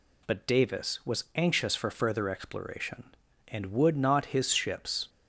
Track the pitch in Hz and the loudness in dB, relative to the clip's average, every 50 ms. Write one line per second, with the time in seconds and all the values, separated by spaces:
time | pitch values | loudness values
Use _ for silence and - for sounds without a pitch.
0 | _ _ _ _ _ - 107 98 _ - 123 131 131 101 98 95 - - - - | _ _ _ _ _ -4 -4 -2 _ 4 6 6 6 4 2 -6 -6 -8 -8 -8
1 | _ 127 117 - - _ _ - 170 175 165 - - 107 - - - 107 - - | _ -4 -4 -4 -6 _ _ 0 2 2 2 2 0 0 -2 -2 -2 -6 -2 0
2 | 120 113 104 110 104 95 95 - - - - 98 92 - - - - - - - | 0 0 0 0 0 -2 -2 -6 -8 -10 -10 -8 -8 -8 -8 -8 -8 -8 -10 -12
3 | - - - _ _ _ _ _ _ - - 110 95 95 98 120 151 165 160 139 | -16 -20 -20 _ _ _ _ _ _ -10 -8 -8 -8 -4 2 4 4 4 4 4
4 | 135 131 139 143 - - - 135 127 - - - - 104 90 - - - - - | 4 4 4 2 2 0 -2 0 0 2 0 0 0 -2 -6 -6 -6 -6 -6 -6
5 | - - _ _ _ | -6 -8 _ _ _